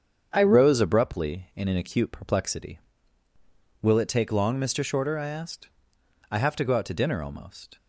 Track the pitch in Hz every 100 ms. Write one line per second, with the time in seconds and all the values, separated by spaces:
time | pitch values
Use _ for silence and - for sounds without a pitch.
0 | _ _ _ - 143 117 143 127 95 107
1 | 123 - 78 87 90 - 98 92 87 123
2 | 110 - - 98 - - - 87 _ _
3 | _ _ _ _ _ _ _ _ 110 107
4 | 107 123 113 104 101 135 135 - 139 139
5 | 135 156 147 156 165 - - _ _ _
6 | _ _ _ 104 139 - 123 123 - 82
7 | 139 104 71 71 90 - - -